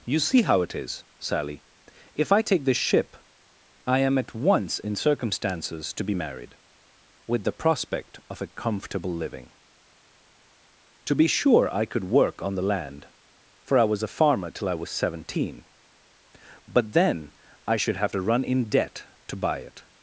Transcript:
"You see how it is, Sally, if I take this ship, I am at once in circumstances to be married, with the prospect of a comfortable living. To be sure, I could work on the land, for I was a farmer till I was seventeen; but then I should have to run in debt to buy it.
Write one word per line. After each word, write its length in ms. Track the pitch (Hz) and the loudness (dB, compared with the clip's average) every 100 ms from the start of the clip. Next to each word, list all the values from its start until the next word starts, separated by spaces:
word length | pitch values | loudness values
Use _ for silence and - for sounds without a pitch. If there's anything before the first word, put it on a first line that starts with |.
"You 140 | - 151 | -2 -2
see 220 | - 262 | 4 4
how 220 | 160 98 | 6 2
it 100 | 87 | 2
is, 300 | 78 65 - - _ | -4 -8 -10 -14 _
Sally, 440 | - 80 73 73 _ _ - - - | -4 -2 -2 -8 _ _ -20 -20 -12
if 160 | - 147 | -4 2
I 100 | 208 | 2
take 240 | 214 180 | 4 0
this 120 | 135 123 | 2 0
ship, 380 | - 170 - - _ _ _ _ _ _ | 2 2 0 -12 _ _ _ _ _ _
I 140 | - 131 | -2 2
am 180 | 135 135 | 2 0
at 160 | 123 | -2
once 460 | 110 147 170 92 - | -2 2 2 0 -6
in 160 | 104 | -4
circumstances 960 | 104 151 147 117 - 101 87 - 80 76 | 0 0 0 -2 -2 -4 -4 -6 -8 -8
to 100 | - | -6
be 120 | 98 | -2
married, 440 | 95 78 65 58 - _ _ _ _ _ _ - | -2 -4 -8 -14 -20 _ _ _ _ _ _ -4
with 160 | 117 | -2
the 160 | 101 - | -2 0
prospect 600 | 160 151 - 73 - - _ | 0 0 -2 -6 -6 -20 _
of 100 | 98 | -10
a 60 | 92 | -10
comfortable 680 | - 117 104 - 95 90 | -4 -4 -4 -4 -6 -4
living. 360 | 85 78 65 60 _ _ _ _ _ _ _ _ _ _ _ _ _ _ _ - | -4 -6 -8 -16 _ _ _ _ _ _ _ _ _ _ _ _ _ _ _ -2
To 80 | |
be 120 | 139 160 | 4 4
sure, 420 | - 277 208 98 | 4 6 6 6
I 100 | 101 | 0
could 200 | 110 110 | -2 -2
work 380 | 92 127 101 - | 2 4 4 0
on 120 | 90 | -4
the 140 | 95 95 | 0 0
land, 400 | 98 71 71 - _ _ _ _ _ | 0 -4 -12 -18 _ _ _ _ _
for 140 | - 131 | 2 4
I 60 | |
was 180 | 110 104 | 4 2
a 120 | 107 | -4
farmer 360 | - 151 120 87 | 2 2 2 -2
till 180 | - 98 | -4 -4
I 60 | |
was 160 | 85 80 | -2 -6
seventeen; 760 | - 92 82 80 170 101 64 - _ _ _ _ _ _ - - - - | -2 -4 -4 -6 -4 -4 -6 -20 _ _ _ _ _ _ -20 -20 -20 0
but 260 | 101 110 | 0 2
then 400 | 151 185 87 71 _ - - - | 2 2 0 -8 _ -20 -12 -2
I 100 | 110 | 0
should 200 | - 95 | 0 0
have 160 | 104 | -2
to 120 | 101 | 0
run 220 | 95 120 | 0 0
in 200 | 127 127 | 2 -2
debt 400 | 110 123 78 - - - - | 2 0 0 -8 -18 -20 -10
to 80 | 98 | -4
buy 220 | 92 71 | -2 -4
it. 240 | 62 - - _ | -8 -18 -20 _